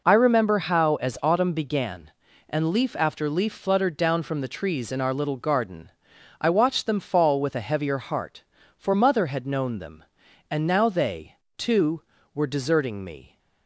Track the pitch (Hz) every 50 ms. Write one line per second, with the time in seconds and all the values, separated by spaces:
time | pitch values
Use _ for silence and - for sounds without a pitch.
0 | _ 170 196 226 247 247 233 226 220 208 214 202 160 160 180 165 160 156 151 -
1 | 127 131 120 - - 151 170 175 180 180 160 160 151 127 151 143 123 107 92 87
2 | 78 76 _ _ _ _ _ _ _ - - 156 160 160 180 233 262 240 - -
3 | 160 156 - - 151 147 147 175 208 220 - - - 190 190 190 190 185 151 -
4 | 170 160 165 170 156 - 165 147 135 131 - - - 196 170 131 117 101 131 131
5 | 131 131 131 139 147 143 135 123 - 151 147 131 117 90 92 80 80 87 _ _
6 | _ _ _ - - - - _ - 165 175 202 240 269 - - - - 214 202
7 | - - - 180 165 151 143 139 143 139 - 123 101 104 151 147 147 139 139 131
8 | - - 160 127 87 - _ - _ _ _ _ - _ _ _ - 196 196 202
9 | 233 269 285 233 185 131 139 135 123 135 139 135 131 127 117 98 85 78 80 78
10 | - _ _ _ _ _ _ _ _ _ 156 151 156 165 180 196 226 233 180 175
11 | 147 110 90 80 78 - _ _ _ _ _ - - - 233 208 170 151 165 156
12 | _ _ _ _ _ _ _ 139 151 135 139 143 127 143 165 156 135 123 104 101
13 | 95 90 78 69 64 - _ _ _ _ _ _ _